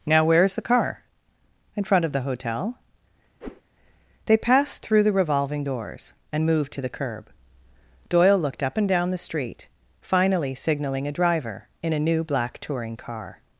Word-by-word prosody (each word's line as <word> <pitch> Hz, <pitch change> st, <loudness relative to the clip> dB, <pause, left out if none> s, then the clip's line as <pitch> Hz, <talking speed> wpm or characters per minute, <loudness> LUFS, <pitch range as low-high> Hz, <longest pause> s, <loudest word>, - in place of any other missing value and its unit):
Now 155 Hz, +1 st, +5 dB
where 165 Hz, +2 st, +6 dB
is 190 Hz, 0 st, +2 dB
the -, -, -3 dB
car?" 245 Hz, +1 st, +1 dB, 0.7 s
"In 205 Hz, -, -1 dB
front 190 Hz, -4 st, +3 dB
of 160 Hz, -, -3 dB
the 140 Hz, -2 st, -2 dB
hotel." 130 Hz, -, -4 dB, 1.5 s
They 220 Hz, -, +6 dB
passed 260 Hz, +6 st, +3 dB
through 215 Hz, -1 st, +4 dB
the 210 Hz, -, +3 dB
revolving 145 Hz, -6 st, 0 dB
doors 130 Hz, -6 st, -6 dB, 0.2 s
and 155 Hz, +1 st, 0 dB
moved 155 Hz, -3 st, +1 dB
to 140 Hz, -, -4 dB
the 130 Hz, -, -4 dB
curb. -, -, -7 dB, 0.8 s
Doyle 180 Hz, +3 st, +6 dB
looked 145 Hz, -7 st, -3 dB
up 130 Hz, +6 st, -2 dB
and 210 Hz, -2 st, +2 dB
down 180 Hz, -2 st, +1 dB
the 185 Hz, -, -2 dB
street, 155 Hz, -8 st, -5 dB, 0.3 s
finally 185 Hz, -7 st, +1 dB
signaling 140 Hz, -1 st, -1 dB
a 145 Hz, -, -6 dB
driver 165 Hz, -, -1 dB
in 165 Hz, -1 st, -1 dB
a 155 Hz, -, -1 dB
new 160 Hz, +1 st, +1 dB
black 135 Hz, -6 st, -3 dB
touring 120 Hz, -6 st, -5 dB
car. 115 Hz, -1 st, -11 dB
160 Hz, 170 wpm, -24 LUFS, 135-185 Hz, 1.5 s, where